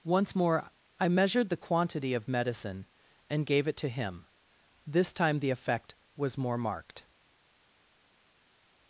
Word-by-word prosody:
Once 185 +4 +2
more 170 -3 +2 0.3
I 185 - +4
measured 195 +6 +4
the 175 - -3
quantity 165 -6 0
of 120 -2 -3
medicine 115 -6 -3 0.4
and 150 0 0
gave 145 +1 +3
it 155 - 0
to 150 - -2
him. 100 -9 -6 0.6
This 175 +4 +2
time 155 -4 +2
the 140 -2 +1
effect 120 -2 -2 0.2
was 140 -5 -3
more 125 -3 -1
marked. 110 -4 -5
145 Hz, 135 wpm, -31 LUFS, 120-170 Hz, 0.6 s, I